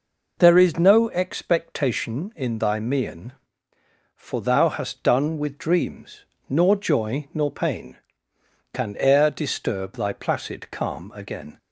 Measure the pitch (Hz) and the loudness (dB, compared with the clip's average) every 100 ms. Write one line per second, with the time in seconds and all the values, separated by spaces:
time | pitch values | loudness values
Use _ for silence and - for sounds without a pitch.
0 | _ _ _ _ 175 175 185 147 175 226 | _ _ _ _ 6 8 4 4 4 6
1 | 226 175 180 - - 165 - - 135 117 | 2 -2 -6 -8 -2 -2 -2 -2 -2 -2
2 | - 117 196 - 127 113 107 107 113 139 | -4 -6 -6 -6 -4 -2 -2 -2 -2 -2
3 | 95 82 104 - _ _ _ _ _ _ | -4 -8 -14 -16 _ _ _ _ _ _
4 | _ _ - 123 104 127 160 - 127 - | _ _ -8 -4 0 2 2 0 -8 -2
5 | 139 127 151 160 147 143 156 175 110 71 | 2 2 0 -2 -6 -6 0 0 0 -8
6 | - - _ _ _ 139 180 202 - 131 | -18 -20 _ _ _ 2 2 2 2 0
7 | 107 135 143 151 147 147 165 110 123 - | 0 -4 -4 -4 -4 -2 -4 -4 -10 -20
8 | _ _ _ _ _ _ _ - 110 101 | _ _ _ _ _ _ _ -6 -6 0
9 | 135 139 151 139 147 - - 98 98 - | 2 4 2 0 -6 -4 -4 -4 -6 -4
10 | 104 - - 139 - - - - 113 71 | -4 -4 -4 -4 -6 -12 -12 -6 -6 -6
11 | 92 104 101 98 73 - _ | -12 -14 -10 -10 -10 -16 _